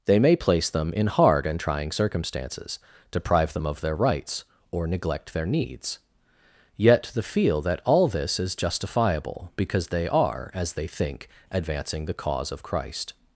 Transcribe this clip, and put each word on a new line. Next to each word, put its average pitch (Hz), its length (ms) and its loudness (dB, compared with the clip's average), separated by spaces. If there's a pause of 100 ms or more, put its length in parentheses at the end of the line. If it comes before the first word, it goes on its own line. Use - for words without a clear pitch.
They 101 140 6
may 151 160 8
place 85 340 2
them 80 240 -2
in 107 140 2
hard 87 380 4
and 78 140 -2
trying 73 320 -4
circumstances, - 880 -4 (320)
deprive 85 420 2
them 78 140 -4
of 73 140 -4
their 78 140 -2
rights, 98 500 -2 (260)
or 85 160 -2
neglect 82 460 -4
their 80 120 -2
needs. 127 540 -4 (760)
Yet 113 380 6
the}' 113 100 -2
feel 98 380 2
that 87 240 -2
all 165 220 6
this 82 320 -2
is 92 160 -4
justifiable - 1000 -2
because 95 340 -2
they 85 180 -2
are, 107 480 0
as 90 180 -4
they 76 140 -6
think, 71 420 -6 (220)
advancing 80 540 -4
the - 100 -6
cause 67 360 -4
of 73 120 -10
Christ. - 500 -6 (220)